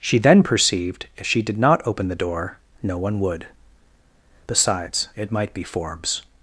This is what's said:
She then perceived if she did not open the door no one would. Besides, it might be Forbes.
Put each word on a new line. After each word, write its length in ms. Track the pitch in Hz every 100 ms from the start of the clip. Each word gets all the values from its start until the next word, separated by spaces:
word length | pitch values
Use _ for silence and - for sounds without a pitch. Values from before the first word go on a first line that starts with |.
She 140 | - 120
then 240 | 120 196
perceived 640 | 180 113 - 92 90 - -
if 120 | - -
she 160 | 117
did 160 | 110 104
not 260 | 131 160
open 220 | - 104 95
the 80 |
door 420 | 90 90 85 87 - _ _
no 160 | 104 90
one 220 | 98 104
would. 260 | 95 82 - - - _ _ _ _ _ _ _ -
Besides, 640 | 117 - 92 82 - - -
it 160 | 104
might 200 | 110 104
be 120 | 95
Forbes. 580 | 87 90 80 82 85 - - _